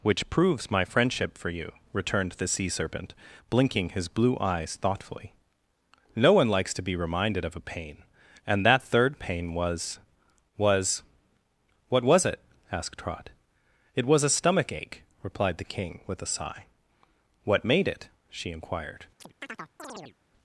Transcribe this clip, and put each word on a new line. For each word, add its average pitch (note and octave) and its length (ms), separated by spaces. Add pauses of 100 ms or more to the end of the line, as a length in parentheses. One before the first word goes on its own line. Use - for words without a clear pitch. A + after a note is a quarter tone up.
"Which - 300
proves E3 400
my F#2+ 120
friendship A#2+ 540
for - 140
you," E2+ 200 (220)
returned F#2+ 400
the F#2 140
Sea F#2 220
Serpent, - 440 (380)
blinking A2+ 380
his F2+ 180
blue B2 320
eyes F2 360
thoughtfully. - 600 (800)
"No C#3 180
one D3+ 160
likes F#2+ 240
to - 80
be F#2 140
reminded F2 500
of E2 100
a - 120
pain, E2 360 (440)
and G2+ 180
that B2+ 160
third B2+ 380
pain F2 340
was F2 460 (580)
was" G2 460 (880)
"What B2+ 140
was E3 220
it?" - 140 (320)
asked - 260
Trot. - 340 (640)
"It C#3+ 120
was D3 180
a C#3+ 60
stomach F3 420
ache," - 320 (180)
replied F#2+ 360
the - 120
King E2+ 360
with F#2+ 160
a E2+ 100
sigh. - 320 (800)
"What G#2 220
made D3 220
it?" - 200 (220)
she - 220
inquired. D#2+ 540 (1400)